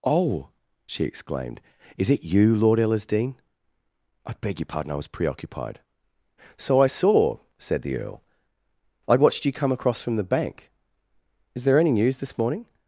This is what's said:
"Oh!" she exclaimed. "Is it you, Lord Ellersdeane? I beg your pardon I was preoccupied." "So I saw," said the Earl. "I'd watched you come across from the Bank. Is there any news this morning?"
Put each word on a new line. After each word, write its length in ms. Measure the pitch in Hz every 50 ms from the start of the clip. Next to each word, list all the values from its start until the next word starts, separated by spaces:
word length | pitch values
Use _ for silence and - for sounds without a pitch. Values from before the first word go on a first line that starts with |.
| -
"Oh!" 460 | 131 147 175 185 147 95 73 67 _ _ _ _ _ _ _ _
she 180 | - - - 85
exclaimed. 580 | 62 - - - - 80 65 64 62 57 50 _ _ _ _ _ - -
"Is 120 | - 101 104
it 140 | 143 - -
you, 320 | 85 90 101 104 113 113
Lord 240 | 107 110 110 113 110
Ellersdeane? 560 | 113 110 110 107 - - 107 107 117 135 127 _ _ _ _ _ _ _ _ _ _ _ _ _ _ _ _ _ _
I 80 | - -
beg 260 | _ - 104 92 -
your 60 | 78
pardon 260 | - - 78 73 71
I 40 | 73
was 120 | 73 71
preoccupied." 720 | - - - 87 76 69 - - - - 71 60 53 52 - _ _ _ _ _ _ _ _ _ _ _ _ - - _
"So 240 | - - - 135 131
I 60 | 135
saw," 520 | 131 - - - 196 214 139 90 69 57 - _ _ _ _
said 240 | - - 80 69
the 160 | 60 69 65 58
Earl. 240 | 52 52 50 - _ _ _ _ _ _ _ _ _ _ _ _ _ _ _ _ _ -
"I'd 120 | 117 131
watched 260 | 143 139 - - -
you 80 | 139
come 200 | 131 - 147 131
across 280 | 131 123 - 127 117 -
from 160 | - 123 117
the 80 | 110 95
Bank. 460 | 92 131 151 160 - - - - _ _ _ _ _ _ _ _ _ _ _ _ _ _ _ _ _ _
Is 100 | 127 123
there 140 | 135 131 151
any 120 | 170 160
news 280 | 123 104 110 127 135 -
this 200 | 139 - - -
morning?" 280 | 113 120 147 220 233 _ _ _ _